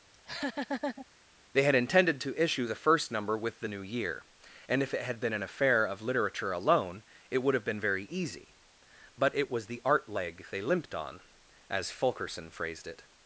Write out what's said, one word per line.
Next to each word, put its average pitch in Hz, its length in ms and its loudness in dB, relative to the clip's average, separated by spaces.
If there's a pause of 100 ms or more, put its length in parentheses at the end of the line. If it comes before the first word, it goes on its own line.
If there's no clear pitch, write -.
(1500)
They 135 100 6
had 139 120 6
intended 147 460 4
to 139 220 0
issue 139 240 0
the 110 80 -2
first 156 360 4
number 107 260 0
with 107 220 -4
the 113 100 -6
new 104 140 -6
year, 95 440 -4 (420)
and 135 160 2
if 131 100 -2
it 120 100 -4
had 120 180 -4
been 117 120 0
an 104 100 -2
affair 117 420 4
of 98 160 -4
literature 110 500 -2
alone, 101 520 0 (280)
it 127 60 0
would 131 160 4
have 120 100 0
been 107 160 -4
very 98 300 0
easy; 165 440 -6 (640)
but 135 160 4
it 139 160 0
was 117 180 -2
the 120 180 -8
art 139 240 2
leg 90 420 -4
they 98 100 -4
limped 151 320 -2
on, 78 280 -6 (480)
as 95 200 -2
Fulkerson 90 640 -2
phrased 82 340 -6
it. 82 200 -12 (220)